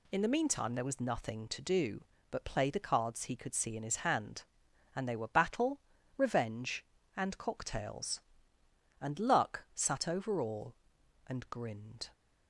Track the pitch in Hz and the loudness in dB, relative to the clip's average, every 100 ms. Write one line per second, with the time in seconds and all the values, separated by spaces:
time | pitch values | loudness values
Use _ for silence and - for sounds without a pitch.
0 | _ 196 214 302 311 - 110 120 131 - | _ 0 2 4 2 2 0 -2 -2 -2
1 | 123 117 - 110 110 - 139 185 127 98 | -2 -2 -4 -6 -6 -8 0 2 2 -4
2 | - _ _ - - - 139 - - 131 | -12 _ _ -6 -2 0 0 0 2 2
3 | 113 - - 127 131 - 117 110 110 - | 2 -4 -6 -6 -4 -2 -2 -4 -4 -2
4 | 170 135 104 110 - _ _ _ _ - | 0 0 -2 -12 -14 _ _ _ _ -4
5 | 127 113 113 160 170 - 247 285 _ - | -2 -2 4 4 4 2 0 0 _ -20
6 | _ - 269 180 117 113 127 - _ _ | _ 0 4 4 2 -2 -4 -6 _ _
7 | _ - 190 - - - - 110 104 107 | _ -4 -4 -2 -6 -4 -4 -4 -4 -8
8 | - - _ - _ _ _ _ _ _ | -6 -6 _ -20 _ _ _ _ _ _
9 | 139 147 233 208 - - - - - 139 | -6 0 6 8 6 -2 -10 0 2 2
10 | - 180 220 190 113 107 117 - _ _ | 0 0 0 0 0 -2 -8 -14 _ _
11 | _ _ - 131 - 120 117 104 107 113 | _ _ -6 -6 -4 -8 -6 -8 -12 -12
12 | - _ _ _ | -14 _ _ _